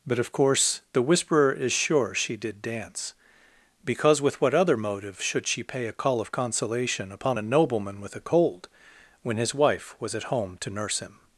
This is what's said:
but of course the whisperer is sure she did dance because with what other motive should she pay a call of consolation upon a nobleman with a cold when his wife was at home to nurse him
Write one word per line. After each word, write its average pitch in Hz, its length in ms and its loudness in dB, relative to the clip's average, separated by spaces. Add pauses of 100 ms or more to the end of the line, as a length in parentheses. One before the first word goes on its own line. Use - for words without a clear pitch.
but 123 140 0
of 117 120 -2
course - 500 2 (120)
the 131 80 4
whisperer 147 520 4
is 127 180 -2
sure 120 420 2
she - 220 -4
did 104 260 -8
dance 110 520 -8 (720)
because 139 380 2
with 139 200 0
what 131 120 4
other 165 240 4
motive 101 440 -6
should - 260 -2
she - 160 -4
pay 127 240 -6
a 104 60 -8
call 131 260 0
of 101 120 -4
consolation 117 800 -2
upon 120 280 -2
a 107 40 -2
nobleman 107 600 0
with 101 140 -12
a 110 60 -12
cold 156 480 2 (540)
when 113 140 -2
his 117 160 0
wife 139 460 2
was 113 160 -6
at 107 100 -6
home 98 360 -4
to - 80 -8
nurse 104 300 -6
him 98 200 -14 (180)